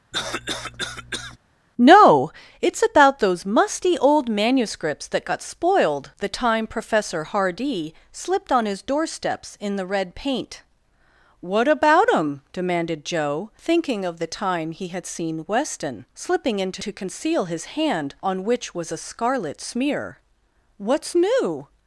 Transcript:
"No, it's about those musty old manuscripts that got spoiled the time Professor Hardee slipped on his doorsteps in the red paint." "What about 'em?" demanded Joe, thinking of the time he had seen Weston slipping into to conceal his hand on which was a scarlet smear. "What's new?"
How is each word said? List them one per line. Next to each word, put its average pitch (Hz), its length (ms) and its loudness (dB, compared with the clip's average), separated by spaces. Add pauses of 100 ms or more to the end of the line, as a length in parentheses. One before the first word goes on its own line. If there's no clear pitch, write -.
(1800)
"No, 240 540 10 (300)
it's - 200 0
about 285 380 6
those 180 240 2
musty 339 540 2
old 285 320 4
manuscripts 208 800 0
that - 180 -4
got 165 160 -4
spoiled 208 680 0 (100)
the 202 100 -4
time 226 360 -2
Professor 208 600 -4
Hardee 190 680 -4 (200)
slipped 381 360 -4
on 247 140 2
his 202 180 -6
doorsteps - 760 -4
in 202 160 -6
the 190 100 -6
red 190 300 -4
paint." - 460 -6 (800)
"What 208 260 0
about 311 460 4
'em?" 147 300 -2 (100)
demanded 170 500 -2
Joe, 156 540 -4
thinking 285 480 0
of 165 140 -6
the 165 80 -4
time 170 440 -4
he 175 160 -8
had 175 180 -10
seen 160 420 -6
Weston 180 680 -4
slipping 302 460 -2
into 190 240 -4
to 196 120 -8
conceal 240 540 -4
his 165 180 -6 (160)
hand 190 420 -2
on 185 220 -4
which 240 320 -4
was 170 160 -6
a 165 60 -6
scarlet 233 640 -6
smear. 240 580 -4 (560)
"What's 226 400 -4
new?" 349 540 0 (160)